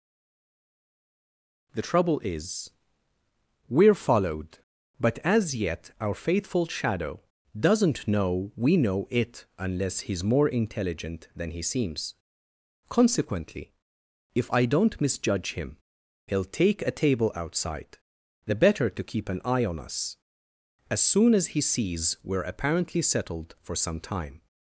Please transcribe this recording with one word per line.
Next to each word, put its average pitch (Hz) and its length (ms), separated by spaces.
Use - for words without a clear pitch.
The 113 80
trouble 170 400
is, - 500
we're 190 260
followed. 85 640
But 117 240
as 180 320
yet 90 360
our 104 140
faithful 175 520
shadow - 540
doesn't 185 500
know 98 480
we 147 220
know 98 320
it - 340
unless 92 420
he's 90 220
more 135 260
intelligent 90 880
than 82 140
he 85 100
seems. 92 540
Consequently, 120 840
if 120 160
I 123 140
don't 160 340
misjudge 107 540
him, 73 240
he'll 98 180
take 202 360
a 120 100
table 120 440
outside, 82 640
the 107 80
better 147 340
to - 140
keep - 260
an 92 160
eye 127 220
on 85 120
us, - 380
as 113 120
soon 226 340
as 190 140
he 151 120
sees 87 600
we're 92 260
apparently 170 540
settled 85 580
for - 140
some 82 260
time. 80 400